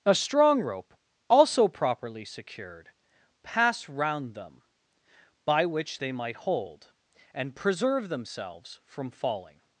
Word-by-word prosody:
A 200 -1 +7
strong 290 - +5
rope - - -8 0.3
also 245 -3 +7
properly 120 - -4
secured, 85 -3 -14 0.5
pass 235 +1 +1
round 145 -4 -3
them, 70 - -17 0.8
by 150 +2 +4
which 160 -2 -4
they 135 -1 -4
might 120 -3 -7
hold, - - -5 0.4
and 130 0 -7
preserve 210 - 0
themselves 125 -9 -10
from 135 -3 -10
falling. - - -6
150 Hz, 115 wpm, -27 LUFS, -, 0.8 s, A